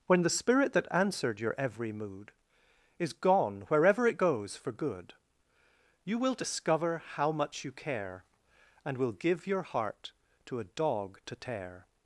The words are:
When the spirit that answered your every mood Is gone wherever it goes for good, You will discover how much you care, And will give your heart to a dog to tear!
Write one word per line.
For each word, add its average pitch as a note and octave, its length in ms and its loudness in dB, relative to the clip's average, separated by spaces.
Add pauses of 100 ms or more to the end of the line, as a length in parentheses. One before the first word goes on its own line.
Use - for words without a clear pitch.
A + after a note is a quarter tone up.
When F3+ 160 6
the E3 60 4
spirit C4 440 2
that E3+ 180 2
answered E3 480 0
your A2+ 180 -2
every A2+ 360 -4
mood G#2 380 -12 (680)
Is F3 160 -4
gone C#3 540 2
wherever G3 400 6
it A3 100 2
goes C3 400 0
for - 140 -6
good, G#2+ 420 -8 (920)
You G#3 140 -4
will C4 160 0
discover E3 720 -2
how D3+ 280 -2
much D3+ 320 -4
you C3+ 80 -8
care, G2 540 -8 (580)
And C3+ 140 -6
will B2+ 140 0
give E3 360 -2
your F#3+ 160 -2
heart - 480 -6 (360)
to B2+ 120 -6
a A2+ 40 -6
dog G#2 640 -4
to - 80 -12
tear! F2+ 500 -10 (200)